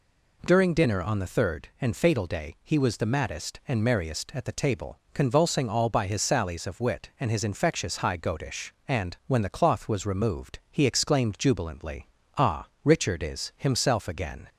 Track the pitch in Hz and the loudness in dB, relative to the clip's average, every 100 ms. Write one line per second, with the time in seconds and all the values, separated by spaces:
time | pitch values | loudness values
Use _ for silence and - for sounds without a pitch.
0 | _ _ _ _ - 180 190 165 143 98 | _ _ _ _ 4 4 6 4 4 2
1 | 85 107 90 - 101 78 - _ 123 98 | 0 -2 0 0 0 -2 -12 _ -4 2
2 | 170 131 - 85 78 - - 151 131 - | 2 2 -2 -6 -8 -14 -2 2 2 0
3 | 110 139 131 78 - - - 117 113 113 | -2 0 -2 -6 -10 -12 -4 0 2 2
4 | 80 78 - 147 - - 143 104 67 - | -2 -6 -8 -8 -6 -2 -2 -2 -6 -14
5 | _ - 139 143 165 - 123 117 117 123 | _ 0 4 4 4 2 0 0 2 2
6 | 98 104 - 143 92 85 - - 117 80 | 0 -2 0 0 0 -4 -8 -4 -2 -4
7 | - _ 120 110 110 95 170 - 98 - | -10 _ -2 0 -2 0 0 0 -6 -2
8 | 110 87 101 80 - - - _ - 127 | -2 -2 -4 -4 -8 -10 -12 _ -4 -2
9 | 90 - - 127 95 - 165 117 - 104 | -2 -8 -2 0 0 2 2 2 -2 -2
10 | 104 95 113 73 - - _ - 131 - | -2 0 0 -2 -8 -18 _ 0 2 2
11 | - 143 117 98 143 117 82 76 80 69 | 2 2 2 2 2 2 -2 -8 -10 -10
12 | - _ _ - 123 73 - _ 139 160 | -14 _ _ 2 2 2 -10 _ 4 4
13 | - 85 80 67 - _ 139 120 - 117 | 2 -2 -6 -6 -10 _ 0 2 2 0
14 | - 85 78 67 87 | -2 -8 -8 -8 -16